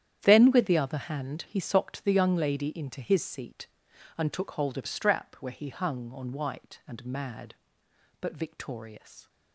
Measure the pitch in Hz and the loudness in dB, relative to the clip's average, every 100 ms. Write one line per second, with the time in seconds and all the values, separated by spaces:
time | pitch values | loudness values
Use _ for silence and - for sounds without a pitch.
0 | _ _ - 214 254 254 - 165 135 143 | _ _ 8 10 10 8 4 2 2 -4
1 | - 147 131 151 - 196 - 196 - - | -4 -6 -6 -8 -6 -6 0 0 0 -4
2 | 208 190 185 180 147 143 143 - 139 - | 0 2 2 2 0 0 -4 -6 -8 -8
3 | 120 196 - - 123 - - _ _ - | 0 0 0 -10 -12 -14 -20 _ _ -20
4 | - - 156 - 196 - 143 127 - - | -16 -4 -4 -2 -6 -2 -2 -4 -8 -2
5 | 208 - - - 127 - 147 - 175 127 | 0 0 -4 -12 -12 -8 -10 -4 -4 -4
6 | 120 135 127 139 143 117 _ - - 117 | -8 -8 -8 -4 -6 -6 _ -20 -14 -10
7 | 120 135 135 117 113 - _ _ _ _ | -8 -6 -6 -10 -14 -18 _ _ _ _
8 | _ _ 180 143 160 - - 117 113 107 | _ _ -8 -4 -8 -6 -10 -8 -10 -16
9 | - - _ _ _ | -20 -20 _ _ _